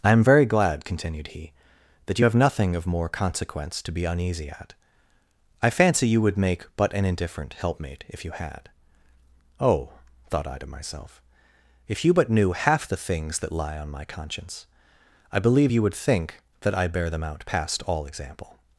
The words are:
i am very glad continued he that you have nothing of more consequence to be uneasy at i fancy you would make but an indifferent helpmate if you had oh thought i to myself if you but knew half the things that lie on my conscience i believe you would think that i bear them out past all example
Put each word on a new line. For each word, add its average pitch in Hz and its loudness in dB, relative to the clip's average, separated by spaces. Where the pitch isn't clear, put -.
i 101 6
am 113 8
very 135 8
glad 101 2
continued 80 -6
he 80 -14
that 95 -2
you 120 6
have 117 6
nothing 117 4
of 85 -4
more 85 -2
consequence - -6
to 87 -10
be 85 -4
uneasy 85 -4
at - -18
i 117 4
fancy 175 4
you 113 4
would 104 2
make 95 0
but 101 2
an 98 0
indifferent 85 -4
helpmate 76 -6
if - -14
you 82 -8
had - -12
oh 90 0
thought 73 -2
i 65 -10
to 67 -12
myself 67 -14
if - -6
you 175 6
but 147 4
knew 101 4
half - 0
the 92 -4
things 80 -6
that - -8
lie 78 -6
on 76 -10
my 71 -10
conscience - -14
i 101 0
believe 123 4
you 117 4
would 104 0
think 87 -2
that 101 0
i 90 0
bear 85 -2
them 80 -4
out 76 -10
past - -4
all 78 -4
example - -16